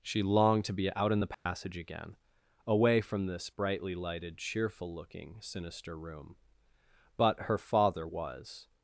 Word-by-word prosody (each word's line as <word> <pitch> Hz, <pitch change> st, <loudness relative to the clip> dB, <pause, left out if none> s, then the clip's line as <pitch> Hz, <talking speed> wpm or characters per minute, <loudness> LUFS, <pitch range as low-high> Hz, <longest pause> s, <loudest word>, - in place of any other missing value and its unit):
She 105 Hz, -, -1 dB
longed 105 Hz, +2 st, +5 dB
to 105 Hz, -, -3 dB
be 95 Hz, +1 st, -1 dB
out 105 Hz, +1 st, +2 dB
in 105 Hz, -1 st, +3 dB
the 100 Hz, -, 0 dB
passage 90 Hz, +1 st, -6 dB
again, 85 Hz, -, -11 dB, 0.5 s
away 115 Hz, +1 st, +6 dB
from 100 Hz, -2 st, -3 dB
this 90 Hz, -1 st, -5 dB
brightly 95 Hz, -2 st, -3 dB
lighted, 85 Hz, -1 st, -7 dB
cheerful 90 Hz, -6 st, -4 dB
looking, 105 Hz, -, -14 dB
sinister 85 Hz, -4 st, -9 dB
room. 80 Hz, -3 st, -14 dB, 0.8 s
But -, -, +4 dB
her -, -, 0 dB
father 95 Hz, -7 st, +3 dB
was 80 Hz, -, -9 dB
95 Hz, 150 wpm, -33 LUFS, 85-105 Hz, 0.8 s, away